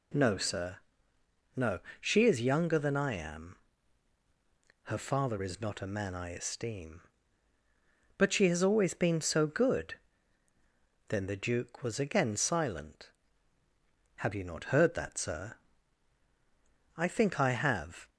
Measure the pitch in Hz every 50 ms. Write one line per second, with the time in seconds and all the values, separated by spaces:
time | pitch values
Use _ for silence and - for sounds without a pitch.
0 | _ _ - 147 139 117 98 90 - - - 95 87 90 95 - _ _ _ _
1 | _ _ _ _ _ _ _ _ _ _ _ 131 127 110 92 85 - - - -
2 | - - - 208 233 240 170 110 117 127 135 156 175 165 160 156 143 147 139 143
3 | 143 139 113 87 76 78 76 80 80 87 101 _ _ _ _ _ _ _ _ _
4 | _ _ _ _ _ _ _ _ _ _ _ _ _ _ _ _ _ - 120 107
5 | - - 139 135 139 127 110 95 95 92 90 - 113 104 98 - 101 98 101 104
6 | 104 95 90 90 90 87 87 - - - - - - 117 110 98 82 80 80 85
7 | - _ _ _ _ _ _ _ _ _ _ _ _ _ _ _ _ _ _ _
8 | _ _ _ - 190 196 - - 202 180 175 175 185 190 214 220 196 170 - -
9 | 180 170 165 160 - - - 160 156 151 - - 240 269 165 80 80 - - -
10 | _ _ _ _ _ _ _ _ _ _ _ _ _ _ _ _ _ _ _ _
11 | _ _ 110 101 95 92 101 98 - 120 120 120 123 - - - - 120 104 -
12 | 143 139 - 214 160 113 104 - - - 170 170 160 123 90 76 73 78 - _
13 | - - _ _ _ _ _ _ _ _ _ _ _ _ _ _ _ _ _ _
14 | _ _ _ - - 117 101 101 92 87 82 - - - - 143 175 160 - 82
15 | 73 - - - - - 85 80 92 113 - _ _ _ _ _ _ _ _ _
16 | _ _ _ _ _ _ _ _ _ _ _ _ _ _ _ _ _ _ _ -
17 | 165 180 - - 226 190 - - 139 127 127 117 139 143 120 90 73 85 - -
18 | - _ _